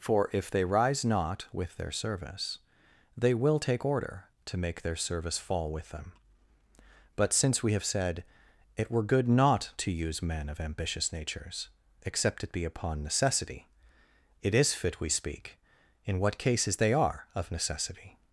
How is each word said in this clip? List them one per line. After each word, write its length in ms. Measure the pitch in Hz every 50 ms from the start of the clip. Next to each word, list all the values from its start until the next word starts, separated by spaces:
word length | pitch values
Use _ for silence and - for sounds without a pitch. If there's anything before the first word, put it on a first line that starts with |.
For 300 | - - 110 104 101 - -
if 160 | 98 92 -
they 160 | - 98 92
rise 400 | 90 98 107 117 131 139 - -
not 400 | 117 110 95 80 80 92 - - - -
with 240 | 95 90 - -
their 140 | - 85 82
service, 640 | - - - 110 107 90 - - - - - - - - _ _ _ _ _ _ _ _ _ _ _
they 200 | - 117 123 123
will 240 | 110 127 147 156 147
take 260 | - - 123 120 -
order, 400 | 139 143 127 - - - 95 - _ _ _ _
to 100 | - -
make 240 | 92 87 85 85 -
their 140 | - 85 82
service 420 | - - - 87 85 82 85 82
fall 340 | - - - 95 87 80 76
with 200 | 78 78 - -
them. 220 | - 78 73 87 - _ _ _ _ _ _ _ _ _ _ _ _ - - - - - - - _
But 160 | - 104 -
since 300 | - - - 135 127 -
we 120 | - 113 107
have 120 | 98 -
said, 380 | - - 101 92 90 82 87 - - - - - - _ _ _ _ _
it 140 | - 110 -
were 240 | 117 117 107 104 131
good 160 | 131 123 120
not 440 | 120 123 135 143 127 101 - - -
to 140 | - - 104
use 320 | 87 82 82 80 78 - -
men 260 | 82 80 78 73 73
of 100 | 76 -
ambitious 540 | 80 78 76 - 82 - - 82 - - -
natures, 560 | 80 78 - - - - 90 - - - - _ _ _ _ _ _
except 420 | - - - - - 107 - - -
it 80 | -
be 140 | - 90 85
upon 380 | 80 - - - 85 78 76 73
necessity, 640 | 76 - - 135 135 - - - - - - - _ _ _ - - _ _ _ _ _ _ _ _ _ _
it 140 | - 101 101
is 180 | 120 147 - -
fit 280 | - - 87 - -
we 80 | 85 80
speak, 500 | - - - 78 73 - - - - _ _ _ _ _ _ _ _ _ _
in 160 | - 95 92
what 160 | 98 104 101
cases 400 | - - 131 123 113 - 107 95
they 160 | - 110 107 117
are 340 | 151 147 78 - - - _ _
of 160 | 98 87 -
necessity. 680 | 85 85 - - 76 - - - 87 - - 98 - _ _ _